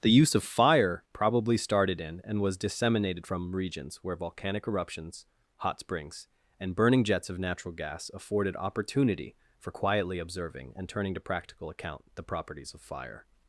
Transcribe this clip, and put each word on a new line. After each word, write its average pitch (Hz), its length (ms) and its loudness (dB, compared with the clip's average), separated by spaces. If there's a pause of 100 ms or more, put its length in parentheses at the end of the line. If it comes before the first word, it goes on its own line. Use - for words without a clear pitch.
The 113 100 6
use 135 220 10
of 101 100 4
fire 117 600 4 (100)
probably 113 440 2
started 95 440 2
in 82 220 -10
and 104 180 -2
was 95 160 0
disseminated 101 720 0
from 90 320 -4
regions 85 440 -6
where 92 140 -4
volcanic 98 540 -6
eruptions, 87 580 -6 (300)
hot - 240 -4
springs, 85 480 -8 (320)
and 95 160 -4
burning 120 260 6
jets 101 260 0
of 92 120 -8
natural 90 340 -4
gas 80 400 -8
afforded 98 400 -2
opportunity 101 800 0 (240)
for - 140 -10
quietly 98 480 0
observing 82 560 -8
and 92 140 -8
turning 98 240 -2
to - 80 -6
practical - 480 -6
account 78 340 -10 (120)
the 80 80 -12
properties 78 500 -8
of - 80 -20
fire. 64 440 -14 (240)